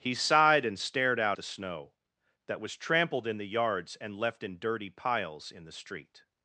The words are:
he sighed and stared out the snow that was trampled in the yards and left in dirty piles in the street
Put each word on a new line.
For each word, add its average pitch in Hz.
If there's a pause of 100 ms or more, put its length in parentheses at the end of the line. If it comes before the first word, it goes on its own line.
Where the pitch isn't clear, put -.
he 127
sighed 151
and 101
stared 127
out 104
the -
snow 87 (560)
that 101
was 107
trampled 165
in 107
the 104
yards 101
and 107
left 113
in 92
dirty 107
piles 98
in 92
the 80
street - (200)